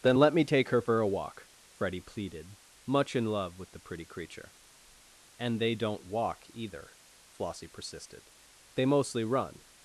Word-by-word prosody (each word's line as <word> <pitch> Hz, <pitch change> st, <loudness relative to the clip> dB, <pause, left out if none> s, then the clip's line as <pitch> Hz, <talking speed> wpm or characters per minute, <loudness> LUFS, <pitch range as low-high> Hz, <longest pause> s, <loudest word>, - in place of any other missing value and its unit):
"Then 130 Hz, 0 st, +8 dB
let 150 Hz, +2 st, +9 dB
me 165 Hz, -3 st, +7 dB
take 140 Hz, -3 st, +4 dB
her 120 Hz, -1 st, +5 dB
for 115 Hz, -1 st, +3 dB
a 110 Hz, -, +3 dB
walk," 100 Hz, -, -4 dB, 0.3 s
Freddie 90 Hz, -1 st, -2 dB
pleaded, 95 Hz, -2 st, -10 dB, 0.3 s
much 140 Hz, +2 st, +2 dB
in 120 Hz, -3 st, +2 dB
love 95 Hz, -4 st, -2 dB
with 90 Hz, -, -14 dB
the -, -, -16 dB
pretty 85 Hz, -2 st, -11 dB
creature. -, -, -13 dB, 0.8 s
"And 120 Hz, -2 st, -1 dB
they 115 Hz, 0 st, +3 dB
don't 105 Hz, -4 st, -3 dB
walk 110 Hz, +5 st, -3 dB
either," 115 Hz, -3 st, -11 dB, 0.3 s
Flossie -, -, -7 dB
persisted. -, -, -13 dB, 0.4 s
"They 130 Hz, -, +3 dB
mostly 135 Hz, -4 st, +3 dB
run." 110 Hz, -, -1 dB
115 Hz, 165 wpm, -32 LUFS, 100-130 Hz, 0.8 s, let